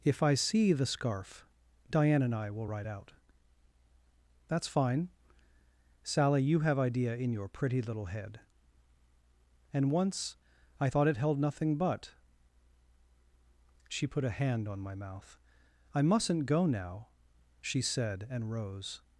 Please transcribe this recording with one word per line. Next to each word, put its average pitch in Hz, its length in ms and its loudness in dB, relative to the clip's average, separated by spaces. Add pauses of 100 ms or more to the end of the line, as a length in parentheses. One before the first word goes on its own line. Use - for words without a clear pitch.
If 143 200 2
I 147 100 4
see 202 400 2
the 135 120 2
scarf, - 600 -6 (440)
Diane 151 340 4
and 120 100 0
I 107 160 -4
will 107 180 -6
ride 104 220 -6
out." 104 260 -10 (1300)
"That's 165 220 -4
fine. 139 400 2 (920)
Sally, 143 400 2
you 156 180 4
have 147 180 2
idea 123 380 0
in 123 160 0
your 101 160 -4
pretty 127 340 -2
little 110 240 -6
head. 98 340 -10 (1300)
And 139 180 2
once 180 460 -2 (440)
I 139 80 2
thought 143 220 4
it 151 80 2
held 139 240 0
nothing 147 360 0
but" 151 360 -2 (1800)
She - 180 -4
put 135 180 0
a 127 60 0
hand 113 380 0
on 98 120 -8
my 98 140 -8
mouth. 98 440 -12 (560)
"I 139 80 2
mustn't 170 440 2
go 160 200 4
now," 98 420 -2 (520)
she - 200 -2
said 110 500 -4
and 113 220 -4
rose. 98 500 -8 (180)